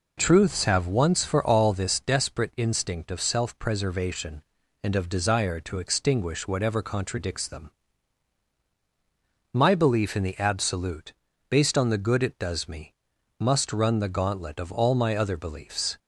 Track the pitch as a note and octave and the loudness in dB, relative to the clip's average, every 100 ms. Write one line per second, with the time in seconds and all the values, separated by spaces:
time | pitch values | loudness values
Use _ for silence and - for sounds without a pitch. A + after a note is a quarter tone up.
0 | _ - - F3+ G3+ - - F#2 F2+ G#2 | _ -4 6 6 6 2 2 2 2 2
1 | D3+ F3+ - D3 C3 A2 A2 F#2+ F#2 - | 4 2 2 0 4 4 4 2 -2 -2
2 | - C3+ - - A2 - A#2 A2 - E2+ | 0 0 0 -2 -4 -2 -2 -2 -4 -8
3 | - F2+ - A#2+ A#2+ - - G#2 G2 F#2 | -6 -6 -2 -2 -2 -4 -4 -2 -2 -2
4 | F#2 - E2 D2+ _ _ _ _ G#2+ G2 | -4 -4 -10 -12 _ _ _ _ -2 -2
5 | F2 F#2+ F2 A#2 G2 E2 - F#2+ F2 - | 0 -2 2 2 0 -4 -6 -8 -4 -2
6 | C#3+ B2+ F2 D#2+ - F#2+ A2 A2 - G#2 | 0 0 -2 -6 -4 -2 0 -2 -4 -6
7 | F#2+ - F#2 - - E2+ D#2 _ _ _ | -4 -6 -6 -6 -10 -10 -16 _ _ _
8 | _ _ _ _ _ _ _ _ _ _ | _ _ _ _ _ _ _ _ _ _
9 | _ _ _ _ _ A#2+ D3+ F#3+ D#3 A#2 | _ _ _ _ _ 2 4 6 4 4
10 | G2+ G#2 F#2+ F#2+ G2+ F#2+ - F#2 F2+ D#2+ | 0 0 -2 0 0 0 -4 -2 -4 -6
11 | - _ _ _ _ C3+ D3 C#3+ B2 G#2+ | -14 _ _ _ _ 2 4 2 2 0
12 | G2+ B2 - - F2+ E2 - D#2+ D#2 _ | 2 0 0 -4 -4 -4 -6 -12 -14 _
13 | _ _ _ _ A2+ C#3 - G#2+ A2 A2+ | _ _ _ _ 0 0 0 0 2 2
14 | G2+ F#2 F#2 G2 D#2+ D2 E2+ A#2 A#2+ B2+ | 0 0 -2 -2 -8 -8 -8 0 2 2
15 | A#2 G#2+ G2+ F2 E2 D2+ C#2+ - - - | 2 0 0 -2 -6 -10 -10 -6 -6 -6